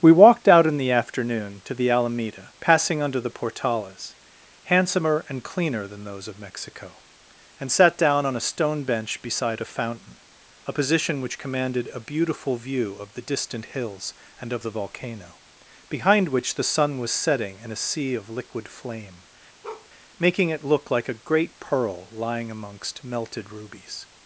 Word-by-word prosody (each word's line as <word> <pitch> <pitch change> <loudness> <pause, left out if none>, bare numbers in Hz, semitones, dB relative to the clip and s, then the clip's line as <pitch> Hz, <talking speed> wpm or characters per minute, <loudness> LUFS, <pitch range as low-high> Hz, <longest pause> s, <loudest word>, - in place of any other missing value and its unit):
We 165 -2 +12
walked 225 +8 +10
out 165 -1 +10
in 155 -2 +1
the 130 -2 0
afternoon 115 -4 -2
to 130 - -7
the 125 0 +1
Alameda, 120 -5 -2
passing 160 -2 +4
under 135 -3 -2
the 125 - -4
portales; 115 -4 -5 0.5
handsomer 180 -4 +2
and 130 -3 -7
cleaner 140 - -3
than 105 0 -14
those 100 -1 -11
of 105 -2 -13
Mexico; 100 -1 -12 0.6
and 135 -2 -5
sat 175 +2 +6
down 145 -1 +4
on 135 -2 -1
a 120 - -1
stone 150 -2 -1
bench 115 -4 -3
beside 115 -1 -2
a - - -4
fountain, 115 - -7 0.5
a - - -6
position 150 0 +1
which 125 -2 -6
commanded 130 -2 -3
a 125 - -10
beautiful 145 +1 -2
view 120 -4 -4
of 100 +1 -14
the 125 - -10
distant 120 -4 -4
hills 110 -8 -7 0.3
and 125 -1 -9
of 120 -2 -4
the 115 - -5
volcano, 105 -3 -10 0.5
behind 200 -2 +3
which 130 -2 -1
the - - -2
sun 145 -3 +2
was 120 -2 -3
setting 115 - 0
in 115 - -14
a 110 - -7
sea 135 -5 -1
of 110 -4 -8
liquid 115 -1 -9
flame, 105 -7 -13 0.9
making 180 0 +3
it 155 -2 -4
look 145 0 +1
like 120 +1 0
a 115 -3 -7
great 160 +1 0
pearl 100 -10 -3
lying 115 +1 -5
amongst 105 0 -9
melted 115 -4 -7
rubies. 105 -1 -13
120 Hz, 170 wpm, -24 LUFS, 110-145 Hz, 0.9 s, We